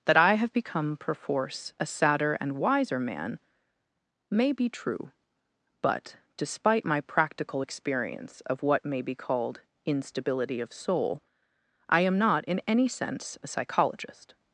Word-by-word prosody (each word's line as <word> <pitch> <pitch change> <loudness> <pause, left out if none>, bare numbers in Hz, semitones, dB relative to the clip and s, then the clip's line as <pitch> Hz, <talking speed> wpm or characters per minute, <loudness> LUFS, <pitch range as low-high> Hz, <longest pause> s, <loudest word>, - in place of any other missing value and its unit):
That 155 - +7
I 170 +5 +10
have 225 +2 +1
become 160 -11 -2
perforce 135 -2 -4
a - - 0
sadder 150 -1 +3
and 140 0 -3
wiser 265 - +2
man 125 - -4 0.9
may 240 +7 +4
be 250 -3 +1
true, 235 - -6 0.7
but, - - -1 0.2
despite 220 +1 +2
my 150 -2 +2
practical 150 -1 0
experience 135 -1 -4
of 130 +3 -3
what 145 0 +3
may 135 -3 -2
be 130 0 -5
called 125 -2 -3 0.2
instability 130 -3 -2
of 120 - -7
soul, - - -1 0.7
I 165 - +7
am 185 +1 +4
not 210 -7 +4
in 180 +2 -1
any 240 +4 +4
sense 240 - -5
a - - -10
psychologist. - - -2
150 Hz, 140 wpm, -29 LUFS, 135-215 Hz, 0.9 s, I